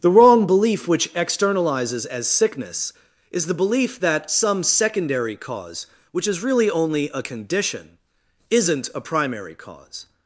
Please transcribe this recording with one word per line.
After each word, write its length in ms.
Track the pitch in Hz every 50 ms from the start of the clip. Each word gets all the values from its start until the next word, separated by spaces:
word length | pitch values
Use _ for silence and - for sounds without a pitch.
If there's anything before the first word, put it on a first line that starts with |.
The 80 | - 175
wrong 380 | 180 220 240 247 240 233 208
belief 400 | 175 190 196 214 233 214 170 -
which 260 | 175 170 156 - - -
externalizes 920 | 175 175 - - - 202 202 202 185 175 156 139 127 127 117 123 120 107
as 220 | - 131 123 117
sickness 640 | - - - 220 220 - 139 113 90 87 - - - _ _ _ _ _ _ _ _
is 140 | - - 82
the 80 | 160 180
belief 460 | 156 185 202 233 262 254 226 - -
that 320 | 185 170 156 156 - -
some 340 | - - 226 208 202 190 165
secondary 720 | - - - 214 220 214 202 175 143 139 127 120 113 104
cause, 520 | - - - 123 104 90 85 85 - - _ _ _ _ _
which 160 | - 180 185
is 140 | 208 190 165
really 280 | 202 262 262 240 226 202
only 400 | - 165 165 160 156 147 143 147 -
a 80 | 135
condition, 800 | 135 - 131 113 104 101 170 202 196 - - 101 80 78 85 _ _ _ _ _ _ _ _ _ _ _
isn't 380 | 226 240 202 170 160 135 120 - -
a 80 | 139
primary 540 | - - 165 156 147 131 120 104 98 82 80
cause. 520 | - - 104 85 71 69 _ - - - _ _ _ _